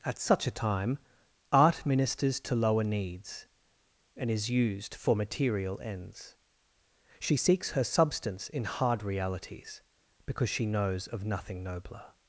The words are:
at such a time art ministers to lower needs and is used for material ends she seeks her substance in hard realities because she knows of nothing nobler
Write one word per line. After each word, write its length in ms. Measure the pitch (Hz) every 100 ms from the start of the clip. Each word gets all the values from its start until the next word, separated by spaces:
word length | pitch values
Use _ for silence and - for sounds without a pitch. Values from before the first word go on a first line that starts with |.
at 140 | 147 -
such 300 | - - 127
a 40 |
time 460 | - 110 98 101 139 _ _ _ _ _
art 340 | 139 156 -
ministers 540 | - 135 135 - 135 131
to 140 | -
lower 280 | 120 113 110
needs 640 | 107 104 95 90 - - - _ _ _ _ _ _ -
and 140 | 120
is 180 | 110 107
used 460 | 123 117 98 -
for 200 | - -
material 640 | 104 104 - 131 104 95 98
ends 560 | 123 95 92 - - _ _ _ _ _ _ _ _ -
she 180 | - 147
seeks 360 | - 180 -
her 120 | 143
substance 640 | 123 - 156 - 110 92 -
in 160 | 143
hard 380 | 107 - 127 117
realities 800 | 104 98 95 92 - 104 - - _ _ _ _
because 240 | - - 120
she 160 | -
knows 420 | 110 107 101 92 -
of 200 | 107 104
nothing 360 | 98 - 92
nobler 500 | 92 90 - 120 - _